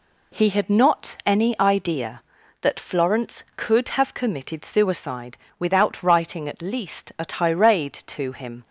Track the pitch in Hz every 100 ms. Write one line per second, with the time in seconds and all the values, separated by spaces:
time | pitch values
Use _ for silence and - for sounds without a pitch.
0 | _ _ _ - 214 196 196 208 247 -
1 | - - - 202 233 - 196 196 185 156
2 | 113 120 _ _ _ _ - - - 180
3 | 175 220 226 - - - - 226 247 -
4 | 269 - 240 151 - 160 - 208 202 180
5 | 143 123 120 - _ _ 175 185 208 -
6 | 180 170 170 170 147 - 175 247 185 -
7 | - - 160 - 170 165 214 196 143 -
8 | - - 131 127 127 120 -